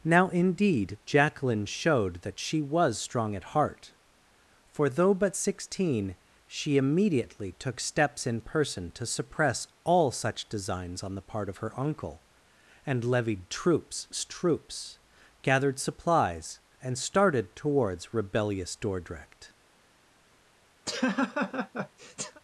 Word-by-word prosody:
Now 175 +3 +7
indeed 175 - +2
Jacqueline 130 -7 +3
showed 100 - +1
that 100 -2 -8
she 160 - -1
was 155 -4 +2
strong 110 -3 -2
at 95 - -11
heart, - - 0 0.7
for 145 -2 +1
though 175 +9 +5
but 200 -2 +1
sixteen, 140 - -1 0.3
she 145 -2 0
immediately 135 - +2
took 120 +7 -7
steps 150 -2 +1
in 115 -3 -1
person 130 - -2
to 120 - -8
suppress 115 - 0 0.2
all 170 -5 +5
such 110 -1 -3
designs 95 -4 -6
on 95 -1 -7
the 95 - -8
part 100 +1 -6
of 90 -3 -10
her 110 +4 -8
uncle, 150 +3 -5 0.6
and 125 -5 -1
levied 115 -7 0
troops - - 0 0.2
troops, - - -3 0.4
gathered 135 0 +3
supplies, 140 - 0 0.2
and 130 0 -4
started 165 - +3
towards 130 - 0
rebellious 100 -4 -2
Dordrecht. 95 -5 -8
125 Hz, 110 wpm, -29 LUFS, 100-155 Hz, 0.7 s, Now